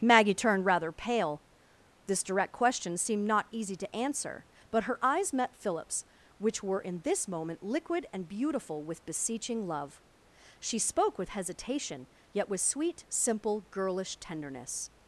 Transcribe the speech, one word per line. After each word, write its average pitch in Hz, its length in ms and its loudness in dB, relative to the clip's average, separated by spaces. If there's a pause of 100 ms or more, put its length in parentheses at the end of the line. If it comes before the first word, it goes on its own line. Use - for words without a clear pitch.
Maggie 220 300 10
turned 190 320 4
rather 175 260 4
pale; 185 520 0 (640)
this 190 160 2
direct 190 300 0
question 240 440 2
seemed 208 300 0
not 214 240 4
easy 208 240 -4
to 190 200 -10
answer. 254 520 -4 (240)
But 220 140 2
her 240 180 -2
eyes 311 280 2
met 254 240 -2
Philip's, - 500 -4 (340)
which 214 240 -2
were 190 180 0
in 180 200 -6
this 330 260 0
moment 165 340 -6
liquid 302 500 -2
and 190 160 -6
beautiful 202 560 -4
with 160 220 -8
beseeching 226 640 -4
love. 143 320 -6 (580)
She - 200 -4
spoke 359 400 2
with 180 120 -4
hesitation, 185 760 -6 (260)
yet 202 160 0
with 190 140 -2
sweet, 320 480 -2
simple, 214 600 0
girlish 190 500 -2
tenderness. 143 680 -8 (180)